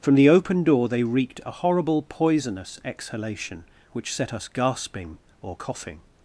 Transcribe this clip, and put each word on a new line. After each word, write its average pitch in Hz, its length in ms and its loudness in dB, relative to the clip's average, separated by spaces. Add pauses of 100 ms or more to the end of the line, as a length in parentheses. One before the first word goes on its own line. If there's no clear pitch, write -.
From 139 140 6
the 139 140 8
open 180 340 4
door 127 260 4
they 120 140 0
reeked 123 420 -2
a 120 60 -10
horrible 165 500 0
poisonous 143 840 -2
exhalation 107 800 -10 (260)
which - 200 -8
set - 220 -6
us 110 140 -10
gasping 113 760 -4 (220)
or 90 160 -10
coughing. - 480 -12 (220)